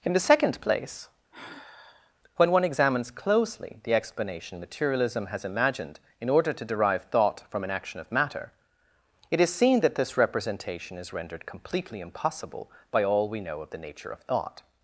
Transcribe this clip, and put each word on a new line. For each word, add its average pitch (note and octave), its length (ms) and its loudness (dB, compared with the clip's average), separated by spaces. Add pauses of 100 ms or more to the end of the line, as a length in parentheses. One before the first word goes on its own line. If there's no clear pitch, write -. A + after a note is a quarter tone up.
In F3+ 100 0
the F#3 60 4
second C#4 420 4
place, - 480 -4 (1300)
when E3+ 140 8
one F3+ 140 6
examines C3+ 460 2
closely - 720 0
the A2+ 100 0
explanation G2 680 -2
materialism A#2+ 680 -2
has G2+ 180 -8
imagined G2+ 540 -2 (220)
in A#2+ 80 -4
order D#3 260 2
to A#2 100 -10
derive G#2 380 0
thought - 480 2
from G2+ 120 -4
an F#2+ 60 -6
action F#2 320 -8
of - 100 -14
matter, C#3 400 -4 (760)
it E3 120 2
is E3+ 120 4
seen B3 280 6
that D#3 160 2
this C3+ 200 -2
representation G2+ 800 0
is F2+ 160 -12
rendered E2+ 340 -8
completely - 520 -6
impossible E2+ 720 -8 (220)
by A2 100 4
all G#2 260 2
we G#2+ 120 -6
know D#2 200 -6
of D2+ 100 -12
the D#2+ 140 -10
nature - 280 -12
of - 80 -12
thought. - 420 -4 (220)